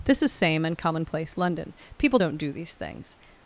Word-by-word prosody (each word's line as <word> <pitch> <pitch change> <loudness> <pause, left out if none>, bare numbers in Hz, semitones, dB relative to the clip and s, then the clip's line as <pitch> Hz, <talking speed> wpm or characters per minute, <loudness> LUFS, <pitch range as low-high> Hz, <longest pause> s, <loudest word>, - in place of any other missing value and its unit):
This 275 +1 +5
is 290 -5 +4
same 160 -4 +3
and 165 +1 -2
commonplace 160 -1 -3
London. 180 -2 -2 0.2
People 285 -4 +5
don't 165 -10 +3
do 150 -2 -4
these 165 +2 -9
things.' - - -12
165 Hz, 190 wpm, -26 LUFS, 160-185 Hz, 0.2 s, This